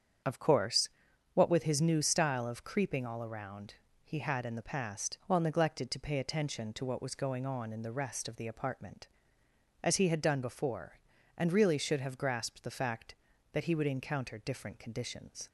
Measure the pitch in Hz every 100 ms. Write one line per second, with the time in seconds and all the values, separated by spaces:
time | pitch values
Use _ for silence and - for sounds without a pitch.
0 | _ _ - - - 131 101 - - _
1 | _ _ _ - - 170 156 143 165 160
2 | - - 156 131 120 120 - - 190 139
3 | 123 117 113 110 101 101 101 - _ _
4 | - 156 131 131 120 113 - 147 113 101
5 | - - - 185 160 160 156 - 127 135
6 | - 143 127 160 147 - 110 - 127 123
7 | 131 - 139 127 135 131 110 110 113 123
8 | 131 - - 117 113 - 135 - 95 -
9 | - _ _ _ _ _ _ _ 170 -
10 | 185 160 160 139 123 - 147 104 76 -
11 | _ _ _ - 170 190 202 147 - 147
12 | 131 127 139 120 - - 123 - 131 113
13 | - - _ _ _ 151 151 160 147 131
14 | - 143 120 110 - 127 110 - 120 117
15 | 120 - - - -